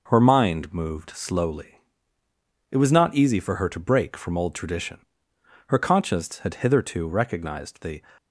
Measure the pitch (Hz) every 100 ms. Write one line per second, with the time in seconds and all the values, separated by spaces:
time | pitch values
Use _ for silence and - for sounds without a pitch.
0 | - 117 123 135 107 80 78 87 82 78
1 | - - - 90 85 76 - _ _ _
2 | _ _ _ _ _ _ _ 135 135 165
3 | 170 143 139 104 - 90 92 85 82 131
4 | 73 - - 87 87 - 82 85 - -
5 | _ _ _ _ _ - _ 131 - 190
6 | - 90 - - 95 - 123 135 - 90
7 | 82 95 117 87 82 73 71 _ 85 76
8 | _ _ _